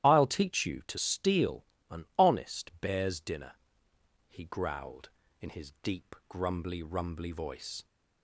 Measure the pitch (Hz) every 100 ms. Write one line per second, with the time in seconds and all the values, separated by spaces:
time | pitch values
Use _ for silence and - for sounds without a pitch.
0 | 139 151 139 - 190 - 87 65 - -
1 | - - 196 196 101 - _ _ _ 85
2 | 80 - 185 113 - - - - 95 95
3 | 95 87 - 78 65 - _ _ _ _
4 | _ _ _ - 82 - 85 71 69 64
5 | - _ _ _ - - 73 _ - 90
6 | _ - _ 90 90 90 87 87 78 90
7 | 87 82 85 85 78 64 - - - _
8 | _ _